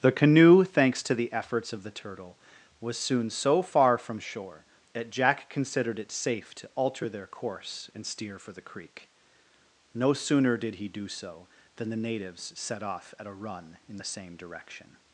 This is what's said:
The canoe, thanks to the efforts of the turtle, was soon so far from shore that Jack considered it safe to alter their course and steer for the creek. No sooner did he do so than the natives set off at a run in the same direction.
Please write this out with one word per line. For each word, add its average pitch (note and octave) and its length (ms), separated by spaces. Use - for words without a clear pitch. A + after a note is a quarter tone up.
The C3 100
canoe, E3 520
thanks C3+ 400
to C3 120
the A#2 160
efforts A#2 400
of G#2 120
the G#2+ 80
turtle, F#2 440
was A#2 180
soon A#2+ 320
so D3 320
far C3 380
from A2+ 180
shore F#2+ 480
that A#2 180
Jack B2+ 360
considered A#2+ 520
it G#2 120
safe - 440
to - 200
alter C3 320
their G2 200
course - 680
and G#2+ 100
steer G2+ 360
for - 120
the F2+ 100
creek. - 480
No B2+ 200
sooner C3+ 440
did G#2+ 180
he G2+ 120
do G2+ 200
so F2 400
than A2 140
the A2+ 80
natives G#2+ 580
set G#2+ 260
off G2 380
at G2+ 80
a G2+ 60
run F2+ 440
in G#2 100
the F#2 80
same F2 340
direction. - 600